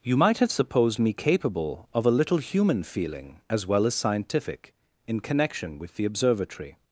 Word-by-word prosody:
'You 125 +1 +1
might 215 +10 +5
have 245 -2 +4
supposed 120 -4 +2
me 115 -2 +3
capable 120 - -1
of 115 0 0
a - - +7
little 155 +8 +3
human 190 - +1
feeling 70 -2 -8
as 110 -4 -1
well 100 +1 +3
as 120 +1 +1
scientific, 105 -2 -3 0.4
in 115 -1 -2
connection 140 - -2
with 85 0 -13
the 105 - -2
observatory.' 105 -1 -1
115 Hz, 175 wpm, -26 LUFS, 100-145 Hz, 0.4 s, a